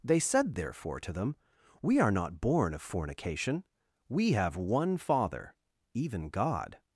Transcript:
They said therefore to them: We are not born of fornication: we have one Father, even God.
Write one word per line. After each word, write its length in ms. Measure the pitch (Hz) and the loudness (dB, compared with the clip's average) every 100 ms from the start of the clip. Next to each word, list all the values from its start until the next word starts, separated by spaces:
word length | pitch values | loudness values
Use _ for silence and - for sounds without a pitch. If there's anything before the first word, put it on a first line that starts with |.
They 160 | - 165 | 4 4
said 360 | - 262 277 | 4 2 2
therefore 440 | 92 78 - 80 67 | -2 -6 -6 -6 -6
to 140 | - | -6
them: 220 | 85 113 147 _ _ _ _ | -4 -4 -4 _ _ _ _
We 180 | 170 269 | 2 4
are 120 | 123 | 4
not 300 | 98 82 82 | 4 0 -2
born 320 | 117 165 92 | 2 4 2
of 80 | 76 | -2
fornication: 800 | - 90 76 71 - 78 - 160 - _ _ _ _ | -4 -4 -4 -6 -6 -4 -2 -4 -6 _ _ _ _
we 240 | 143 226 | 0 2
have 240 | 117 90 90 | 2 2 0
one 400 | 92 127 175 185 | 0 0 0 -2
Father, 580 | - 139 98 65 - _ _ _ _ | 0 0 0 -4 -12 _ _ _ _
even 360 | 117 156 98 78 | -6 -4 -4 -4
God. 480 | 95 143 101 50 - _ | 0 0 0 -6 -14 _